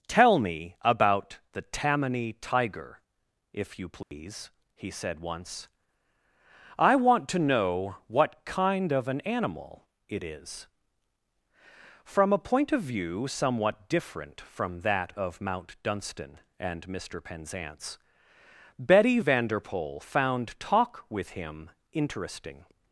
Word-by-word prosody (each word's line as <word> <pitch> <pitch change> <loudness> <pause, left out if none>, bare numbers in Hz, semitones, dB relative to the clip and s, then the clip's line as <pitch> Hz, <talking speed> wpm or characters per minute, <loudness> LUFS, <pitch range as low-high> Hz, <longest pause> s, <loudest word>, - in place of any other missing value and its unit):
"Tell 230 -2 +8
me 85 -5 -4
about 100 -4 +3
the - - -7
Tammany 130 -6 -1
Tiger, 120 -1 -3 0.5
if - - -8
you - - -9
please," 80 +8 -13 0.2
he - - -10
said - - -6
once. 85 +1 -9 1.1
"I 250 - +8
want 250 -4 +5
to 180 - 0
know 95 - +1
what 155 +5 +2
kind 190 -1 0
of 135 -2 +1
an 135 +2 -3
animal 235 +7 -5 0.2
it - - -7
is." - - -11 1.4
From 200 0 +3
a 200 - +4
point 275 +4 +1
of 300 -4 +3
view 105 - -4
somewhat 105 -6 -2
different 75 - -4
from 90 -1 -7
that - - 0
of 90 +2 -5
Mount 95 -2 -6
Dunstan 105 -2 -6 0.2
and 90 0 -7
Mister 95 -1 -9
Penzance, 80 -2 -10 0.8
Betty 210 - +7
Vanderpoel 115 - 0
found 125 - -1
talk 235 +4 +2
with 100 -4 -6
him 80 -2 -11 0.2
interesting. 145 - -6
115 Hz, 120 wpm, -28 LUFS, -, 1.4 s, Tell